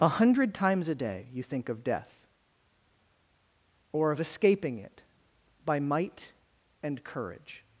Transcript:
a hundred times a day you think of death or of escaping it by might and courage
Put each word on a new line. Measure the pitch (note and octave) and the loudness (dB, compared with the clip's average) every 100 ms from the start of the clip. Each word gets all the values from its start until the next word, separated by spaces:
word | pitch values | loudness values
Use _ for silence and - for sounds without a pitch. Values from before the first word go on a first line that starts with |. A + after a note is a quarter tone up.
a | D#3+ | 2
hundred | C#3 A#3 B3+ B3+ | 6 6 6 2
times | - G3 F#3+ E3 | 2 0 2 0
a | |
day | C#3 A#2 F#2 A#2 | -2 -4 -6 -8
you | B2+ | -10
think | B2 C#3 A#2 | -6 -6 -6
of | A2+ | -6
death | B2 F#2 - - _ _ _ _ _ _ _ _ _ _ _ _ _ _ _ _ _ | -2 -4 -4 -20 _ _ _ _ _ _ _ _ _ _ _ _ _ _ _ _ _
or | D3+ D#3 | 0 0
of | D3 | 0
escaping | E3 - G3+ G3 D#3 A#2 | -4 4 4 4 -2 -8
it | - - _ _ _ _ _ _ | -12 -20 _ _ _ _ _ _
by | - D3 | -2 0
might | C#3+ D3 F#3 - - _ _ _ _ _ | 0 0 -2 -8 -20 _ _ _ _ _
and | D3 C3+ | -6 -6
courage | - C#3 G2+ F2 - - _ _ | -8 -8 -8 -10 -18 -20 _ _